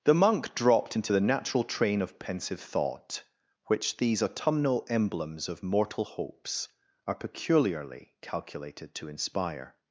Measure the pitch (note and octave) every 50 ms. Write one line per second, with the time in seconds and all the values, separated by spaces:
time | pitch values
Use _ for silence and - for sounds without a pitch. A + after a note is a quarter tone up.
0 | _ D3 D3+ E3+ F#3+ G#3+ A3+ D#3+ - - - - A#2+ B2 - - - - - A2
1 | G#2 - G2+ G2 G2 A2+ C3+ C3+ - - - B2+ A#2 - - - A#2 G#2 G#2 G2+
2 | F#2+ - - _ - - F#2 F2+ - - F#2+ E2+ - - - F2+ D2 C2+ B1+ -
3 | _ - - - - _ _ _ _ _ _ _ _ - A2 G#2+ - - - -
4 | B2 A#2 A2+ G2+ G#2+ G2 - - - D#3 D#3 D3+ D3 C#3 B2+ A#2+ - - A#2 A2+
5 | G#2+ G2+ G2+ E2 D#2+ D#2 D#2+ D#2+ - - E2+ - - F2+ F#2+ G#2 G#2+ - - -
6 | G#2+ - - - E2 - - _ _ - - - - - _ _ _ _ _ _
7 | _ - G2+ - - G2+ - - - - E3 D#3 C3 G2+ E2+ D#2 D2 C2+ B1+ -
8 | - _ _ _ - - - E2+ - - - D2+ D2 D2 - - D#2+ D2 _ -
9 | E2 D2+ D2+ D2 - - _ G2 F#2 E2+ D#2 C2+ C2 - _ _ _ _